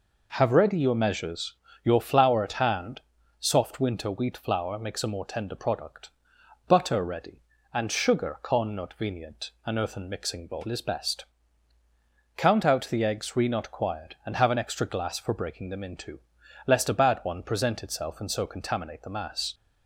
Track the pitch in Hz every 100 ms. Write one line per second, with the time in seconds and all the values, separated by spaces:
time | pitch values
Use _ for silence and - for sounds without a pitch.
0 | _ _ _ - 127 135 208 190 131 113
1 | 107 90 85 85 - _ _ - 117 117
2 | - 139 131 117 101 - 127 95 90 135
3 | _ _ _ _ - 139 - - 131 107
4 | 107 98 123 - - 95 87 104 107 -
5 | 113 101 87 117 98 - - 110 78 -
6 | - _ _ _ _ - _ 180 - 110
7 | 87 85 - - _ _ _ 120 113 -
8 | - 220 80 - - 123 110 101 87 -
9 | 107 87 78 - - _ - 110 107 101
10 | 92 98 - 90 82 78 107 120 - 78
11 | - - - _ _ _ _ _ _ _
12 | _ _ _ - 165 214 165 131 - 117
13 | 110 107 - 123 120 113 - - 98 80
14 | 80 - - - 123 120 107 - - 95
15 | 87 - - 110 85 - 92 95 95 90
16 | - 78 _ _ - - - 127 - 117
17 | 135 117 - 87 - 107 123 110 98 -
18 | 80 - 98 - 95 95 - 107 80 78
19 | 95 104 85 - - - _ _